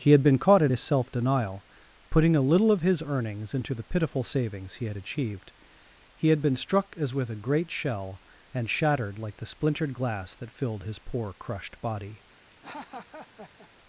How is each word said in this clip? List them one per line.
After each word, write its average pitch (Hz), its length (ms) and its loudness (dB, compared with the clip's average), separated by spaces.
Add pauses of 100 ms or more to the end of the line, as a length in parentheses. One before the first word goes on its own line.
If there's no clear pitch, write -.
He 143 120 8
had 139 100 8
been 135 160 6
caught 190 240 6
at 135 80 4
his 127 100 0
self 135 320 0
denial, 120 540 -2 (440)
putting 160 240 6
a 135 140 4
little 208 240 6
of 196 80 2
his 175 220 2
earnings 113 520 -4
into 131 200 -4
the 110 100 -6
pitiful 156 400 -2
savings 104 520 -4
he 120 100 -6
had 104 120 -6
achieved. 104 560 -6 (640)
He 156 140 0
had 156 120 4
been 139 140 2
struck - 420 -2
as 135 180 -4
with 127 160 -4
a 104 140 -8
great 156 240 0
shell 98 540 -8 (320)
and 117 160 -2
shattered 123 480 0
like 107 200 -8
the 110 80 -10
splintered 151 460 -2
glass 113 440 -6
that 117 160 -12
filled 110 320 -6
his 104 160 -8
poor, 110 360 -6
crushed - 440 -10
body. 107 420 -8 (1700)